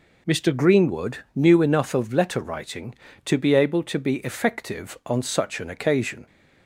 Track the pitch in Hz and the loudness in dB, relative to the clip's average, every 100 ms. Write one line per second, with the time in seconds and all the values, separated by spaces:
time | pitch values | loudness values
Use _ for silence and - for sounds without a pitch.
0 | _ _ - 160 170 131 156 196 170 80 | _ _ -2 0 0 2 4 6 4 -2
1 | 95 - - 135 160 170 156 151 - 135 | -8 -10 -10 2 6 6 6 2 0 -4
2 | 110 135 180 127 - 82 - 87 101 - | 0 -2 0 -4 -6 -10 -10 -12 -14 -16
3 | - - - 139 143 139 143 170 - 151 | -20 -18 -2 0 4 4 4 0 -4 -4
4 | 135 135 131 - 233 - - 85 85 - | -4 -4 -6 -2 -4 -4 -12 -12 -12 -16
5 | - 123 127 - 107 - 85 92 156 139 | -4 -4 -2 -4 -4 -8 -12 -4 -2 0
6 | 113 - - _ _ _ | -2 -10 -20 _ _ _